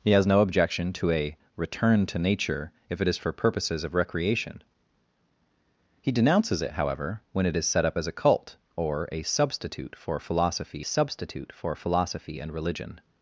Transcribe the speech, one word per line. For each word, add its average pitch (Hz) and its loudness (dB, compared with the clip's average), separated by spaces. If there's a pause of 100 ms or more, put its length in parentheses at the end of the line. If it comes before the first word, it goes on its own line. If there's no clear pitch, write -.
He 107 4
has 98 8
no 98 6
objection 90 2
to 85 0
a 76 -2 (180)
"return 101 2
to - -6
nature," 85 -2 (180)
if 90 -4
it 90 2
is 87 0
for 80 -2
purposes 82 -2
of 78 -6
recreation: 87 -2 (1400)
he 135 0
denounces 120 4
it, - -4
however, 73 -4 (120)
when 92 2
it 85 0
is 82 0
set 82 2
up 82 0
as 85 -4
a 82 -6
cult - 2 (220)
or 80 -2
"a 80 -6
substitute - -4
for 76 -6
philosophy 85 -2
substitute - -4
for 80 -6
philosophy 85 -2
and 78 -8
religion." 80 -6 (180)